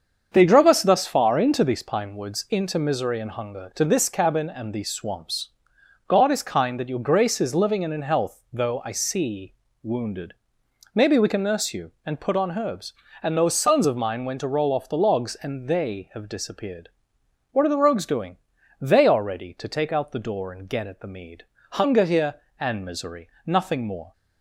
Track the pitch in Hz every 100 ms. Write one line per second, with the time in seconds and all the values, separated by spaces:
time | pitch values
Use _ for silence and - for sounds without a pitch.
0 | _ _ _ 190 175 247 320 294 190 185
1 | - 143 110 131 254 294 160 110 - 110
2 | 101 101 101 101 - 202 190 175 147 131
3 | 127 117 110 - 104 98 92 - 156 254
4 | - - 170 156 156 127 113 104 98 -
5 | 110 90 80 - - _ _ _ _ _
6 | _ 185 269 269 - 147 127 123 127 127
7 | 117 175 233 - 143 151 208 208 165 151
8 | 139 151 98 - _ 120 120 123 117 104
9 | - 196 135 101 95 _ _ _ 107 120
10 | 113 92 85 - _ _ _ _ - 208
11 | 285 277 214 202 196 214 - 95 80 _
12 | - 151 - 190 185 180 214 101 - _
13 | _ - 160 160 170 - 269 311 160 120
14 | 113 117 127 131 139 143 147 131 - 151
15 | 208 139 120 - 139 139 127 175 139 98
16 | 90 117 104 101 - - 104 87 85 _
17 | _ _ _ _ _ 269 294 285 285 240
18 | - 131 92 87 _ _ _ _ 135 220
19 | 277 123 104 92 90 - 110 147 156 156
20 | 139 127 113 98 92 92 95 120 101 92
21 | 101 95 85 85 - _ _ - 294 226
22 | 180 170 147 - _ _ 135 107 90 85
23 | 85 85 85 _ - 180 175 143 110 92
24 | 80 _ _ _